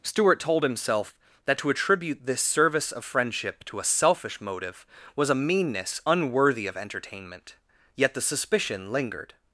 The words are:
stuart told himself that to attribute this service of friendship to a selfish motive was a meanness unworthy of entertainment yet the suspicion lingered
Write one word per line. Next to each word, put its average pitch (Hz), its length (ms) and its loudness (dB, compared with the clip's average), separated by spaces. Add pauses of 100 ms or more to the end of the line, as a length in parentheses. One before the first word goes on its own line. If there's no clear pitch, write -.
stuart 196 360 4
told 160 240 2
himself 113 520 0 (300)
that 139 140 2
to 147 100 0
attribute 165 560 0
this 127 160 0
service 151 500 2
of 120 140 -10
friendship 117 640 -4
to 104 140 -8
a 95 40 -8
selfish - 560 2
motive 92 460 -10 (300)
was 143 140 2
a 139 60 4
meanness 143 680 -2
unworthy 135 640 2
of 92 100 -6
entertainment 95 800 -12 (420)
yet 131 180 2
the 131 60 -4
suspicion 110 680 -2
lingered 117 440 -6 (180)